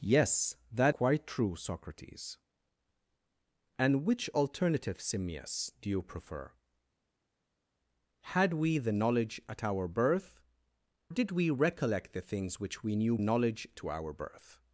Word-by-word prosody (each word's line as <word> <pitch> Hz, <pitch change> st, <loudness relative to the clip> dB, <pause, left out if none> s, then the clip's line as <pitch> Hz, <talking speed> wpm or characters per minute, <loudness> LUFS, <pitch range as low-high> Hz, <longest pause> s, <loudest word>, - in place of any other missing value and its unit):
Yes, -, -, +4 dB, 0.2 s
that 130 Hz, +6 st, +5 dB
quite 150 Hz, +2 st, +2 dB
true, 105 Hz, -9 st, -1 dB
Socrates. -, -, -9 dB, 1.4 s
And 135 Hz, +3 st, +4 dB
which 245 Hz, +1 st, +1 dB
alternative, 145 Hz, 0 st, +1 dB
Simmias, 90 Hz, -, -4 dB
do -, -, -8 dB
you 95 Hz, -2 st, -1 dB
prefer? -, -, -12 dB, 1.7 s
Had 185 Hz, 0 st, +2 dB
we 160 Hz, 0 st, +2 dB
the 115 Hz, -5 st, -1 dB
knowledge 115 Hz, +2 st, +1 dB
at -, -, -9 dB
our 95 Hz, -3 st, -1 dB
birth, 150 Hz, -, +1 dB, 0.7 s
did 200 Hz, +4 st, -1 dB
we 175 Hz, -2 st, +2 dB
recollect 140 Hz, -, +1 dB
the 95 Hz, -, -6 dB
things 95 Hz, 0 st, -5 dB
which 100 Hz, +2 st, -7 dB
we 105 Hz, -1 st, -1 dB
knew 115 Hz, +2 st, +2 dB
knowledge 115 Hz, +1 st, +1 dB
to -, -, -8 dB
our 80 Hz, 0 st, -6 dB
birth? -, -, -13 dB
120 Hz, 125 wpm, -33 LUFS, 100-150 Hz, 1.7 s, that